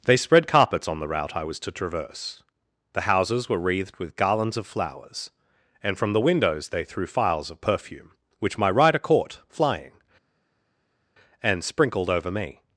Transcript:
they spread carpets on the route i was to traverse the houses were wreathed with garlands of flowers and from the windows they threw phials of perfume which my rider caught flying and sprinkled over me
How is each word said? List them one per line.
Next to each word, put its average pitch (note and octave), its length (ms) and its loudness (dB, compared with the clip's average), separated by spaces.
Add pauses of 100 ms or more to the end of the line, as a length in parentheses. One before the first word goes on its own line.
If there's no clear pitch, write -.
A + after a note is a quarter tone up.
they B2+ 120 6
spread E3 300 4
carpets C3+ 400 4
on D#2 120 -4
the D2+ 80 -6
route D#2 280 -4
i D#2+ 80 -4
was D#2+ 160 -8
to - 120 -8
traverse - 720 -8 (520)
the A2 80 -2
houses G#2 480 0
were G2+ 100 0
wreathed F#2 380 -2
with E2+ 180 -10
garlands A2 400 0
of G#2+ 100 -6
flowers C#2+ 640 -8 (520)
and G2 160 -4
from G#2 160 0
the A2 80 4
windows A2+ 480 0
they E2+ 140 -4
threw F2+ 240 -6
phials E2 420 -2
of E2 120 -18
perfume - 500 -4 (260)
which - 220 -4
my G2+ 100 2
rider D3+ 300 4
caught A#2 500 0
flying G#2 440 -2 (1500)
and G2 220 0
sprinkled G#2 460 0
over F2 200 0
me F#2 300 -6 (160)